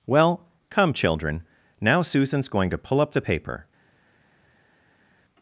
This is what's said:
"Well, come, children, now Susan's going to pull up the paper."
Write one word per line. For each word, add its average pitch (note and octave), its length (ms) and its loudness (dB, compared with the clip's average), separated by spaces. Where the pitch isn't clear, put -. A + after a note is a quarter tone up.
"Well, D#3+ 400 2
come, F#3 220 2
children, D#2+ 500 -2
now C3 220 2
Susan's C#3 460 -2
going F#2+ 240 0
to G2 60 -4
pull - 220 -2
up D3 120 0
the C3+ 100 -2
paper." D2+ 460 -6